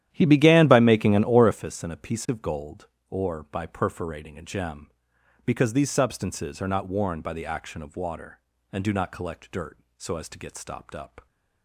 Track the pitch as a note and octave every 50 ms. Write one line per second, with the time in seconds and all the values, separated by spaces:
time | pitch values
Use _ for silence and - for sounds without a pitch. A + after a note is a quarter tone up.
0 | _ _ _ - C#3+ C3+ D3+ C#3 C#3+ D#3+ D#3+ E3 D#3+ C3+ C3 A#2 A#2 A#2 A2 G#2+
1 | - G#2+ G#2 G2+ G#2+ - A#2 A#2+ A#2+ G#2 F#2 - - E2 - - - E2+ D#2+ -
2 | - - A#2 G#2+ - - B2+ G#2+ - - D2+ C#2+ D2 D2+ D#2+ G2 - _ _ _
3 | _ _ F#2 F#2+ F#2+ F2+ E2 D#2 D#2 _ - F2 E2 - - - A2+ G2 - -
4 | F2+ E2 D#2 D2+ D2+ D#2 D2 D2 E2 - - G#2 F2+ E2 D2 D2 - _ _ _
5 | _ _ _ _ _ _ _ _ _ - A#2 - C3+ A2+ A2 C#3 D3 C3+ - -
6 | C3 A2+ - - - F#2 - - F2 D2 C#2+ - F#2+ F#2+ F#2+ G2 - F#2 F#2 G2+
7 | G#2 F#2 E2+ D#2 D#2 E2 E2 E2 D2+ D#2 D#2+ D#2+ - - - E2 D#2 D2 _ F2
8 | F2+ E2+ D#2+ - - - - _ _ _ _ _ _ _ - G2 F#2+ G#2+ G2+ G2
9 | F2+ - - - A2 E2 D#2+ _ - _ - G2 D#2+ - - _ _ _ _ _
10 | - - F2+ D#2+ D#2 - - F#2+ F2 D#2+ _ - - - C#2+ C2+ - - - D#2+
11 | C#2 - _ - _ _ _ _ _ _ _ _